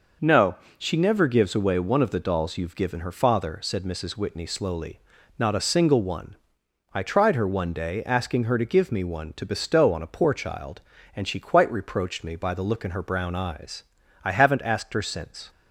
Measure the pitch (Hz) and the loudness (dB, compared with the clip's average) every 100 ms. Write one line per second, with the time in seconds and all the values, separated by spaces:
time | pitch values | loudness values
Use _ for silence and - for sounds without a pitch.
0 | _ _ 151 147 95 - - _ - 160 | _ _ 6 6 6 0 -20 _ -2 2
1 | 185 214 151 117 98 110 98 90 90 135 | 2 4 4 4 4 2 2 2 2 2
2 | 117 92 92 82 80 - 85 - 92 87 | 2 0 0 0 0 -4 -8 -4 -4 -4
3 | 87 - 127 107 82 95 - 101 92 90 | -8 0 2 2 -2 -8 -6 -6 -4 -6
4 | 87 - 101 85 82 - 98 85 78 - | -8 -6 -6 -6 -10 -6 -4 -4 -8 -12
5 | _ _ _ - 113 101 - 175 165 131 | _ _ _ -4 -2 0 0 4 6 4
6 | 92 82 - - _ _ _ _ _ 98 | 2 -6 -10 -20 _ _ _ _ _ -6
7 | 95 202 220 143 98 95 87 82 82 98 | 0 4 4 2 0 0 -4 -4 -4 -6
8 | - 123 - 127 117 120 113 185 180 104 | 0 -2 0 -2 0 0 2 0 2 -2
9 | 87 80 80 - 98 101 - 160 135 82 | -2 -6 -8 -10 -8 -6 0 4 4 2
10 | 78 - 165 127 - - 71 - _ - | -6 0 0 0 -6 -10 -12 -16 _ -20
11 | - - 95 95 - 170 180 110 - 104 | -16 -10 -8 -8 4 4 4 -2 -4 -4
12 | 90 - 85 82 92 90 98 113 98 92 | -4 -8 -10 -6 -4 -2 -2 -2 -4 -6
13 | 85 92 90 90 92 - - - _ _ | -4 -4 -2 -4 -4 -8 -14 -16 _ _
14 | _ _ - - 139 135 - 107 - 110 | _ _ -4 6 6 6 -2 -4 -2 -6
15 | - 87 80 - - _ _ | -4 -8 -12 -16 -20 _ _